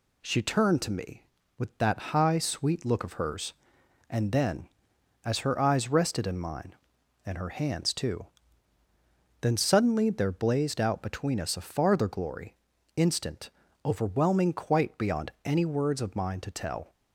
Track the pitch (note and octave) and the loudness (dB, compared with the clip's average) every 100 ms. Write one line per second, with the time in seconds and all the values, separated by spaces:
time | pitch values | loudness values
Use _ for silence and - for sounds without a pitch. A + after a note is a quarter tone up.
0 | _ _ - A#2+ G#2+ - G#3+ D3 - F#2+ | _ _ -2 -2 0 2 4 4 2 -4
1 | - - _ _ _ - B2 _ A2 G2+ | -6 -14 _ _ _ -8 -8 _ 2 2
2 | - D#3 D#3+ E3 - - C#3 E3+ A#2+ A#2 | 0 4 4 2 -2 -2 -2 0 0 0
3 | F#2+ - E2 - - - _ _ _ _ | -2 -4 -4 -4 -10 -12 _ _ _ _
4 | _ A#2 G#2 C3 B2+ D2+ - _ _ _ | _ -2 0 2 0 -4 -10 _ _ _
5 | _ _ A#2 A2 C3+ C3 C#3 C#3 A#2 D3+ | _ _ -4 -2 -2 2 2 2 2 2
6 | E3+ - G2+ F2+ E2+ C#2+ F#2 - _ _ | 2 -2 -2 -4 -4 -8 -12 -18 _ _
7 | _ _ - F2 F2+ - D3+ F2 - - | _ _ -8 -6 -6 -4 -4 -2 -4 -2
8 | B2+ F2 - _ _ _ _ _ _ _ | -2 -4 -8 _ _ _ _ _ _ _
9 | _ _ _ _ A#2+ A#2+ - G3 A#3+ A3 | _ _ _ _ 0 2 4 6 6 4
10 | A3 - G2 F#2 A2+ B2+ D3+ - A2+ G#2+ | 2 2 -2 2 2 2 0 0 0 0
11 | G#2+ - C#3+ A#2 D#2+ - - - E3+ G3 | -6 -6 -4 -2 -4 -6 -6 0 2 4
12 | G2+ - E2 C#2 G#2 _ _ _ _ - | 2 -2 -6 -6 -12 _ _ _ _ 2
13 | E3+ - - D#2+ - _ _ _ - - | 2 2 -6 -10 -18 _ _ _ -6 -2
14 | - G2+ E3 F#3+ F3+ - - D#3 D3+ - | -2 2 2 4 0 -2 0 2 2 -2
15 | G#2 D#2 D2+ _ - D3+ E3+ C#3+ C#3+ C3+ | -2 -2 -6 _ -2 0 0 0 -2 -2
16 | A2 G#2 F#2 F#2 - - D#2+ A1+ - _ | -4 -4 -4 -4 -8 -8 -6 -6 -10 _
17 | _ | _